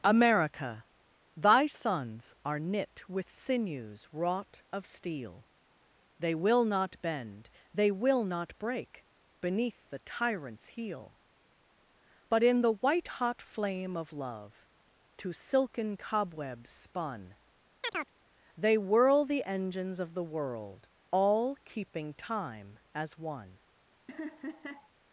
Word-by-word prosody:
America, 160 - +5 0.5
thy 210 - +8
sons 135 - -3
are 150 +1 -1
knit 190 +6 -3
with 190 -1 -4
sinews 145 - -3
wrought 175 +5 -3
of 195 -1 -5
steel, 150 -10 -7 0.7
They 165 0 0
will 220 +9 +5
not 190 -3 +1
bend, 115 -10 -5 0.2
they 210 0 +4
will 245 +4 +3
not 175 -2 -4
break, 240 +4 -5 0.4
beneath 210 +6 -2
the 140 - -8
tyrant's 165 - -3
heel; 230 -2 -10 1.1
But 225 0 +5
in 245 0 +7
the 230 -2 +5
white 280 - +2
hot 240 -1 -2
flame 185 -4 -4
of 160 -1 -7
love, 115 -7 -10 0.5
to 185 -3 -6
silken 230 - 0
cobwebs 155 - -3
spun, 115 - -7 1.2
They 220 +1 +6
whirl 245 +8 +7
the 285 -1 0
engines 190 -1 -4
of 170 -2 -5
the 175 -3 -4
world, 120 -11 -6 0.2
all 210 +8 +4
keeping 165 -8 -7
time 115 - -7 0.2
as 155 0 -5
one. 130 - -10
185 Hz, 110 wpm, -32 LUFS, 150-220 Hz, 1.2 s, thy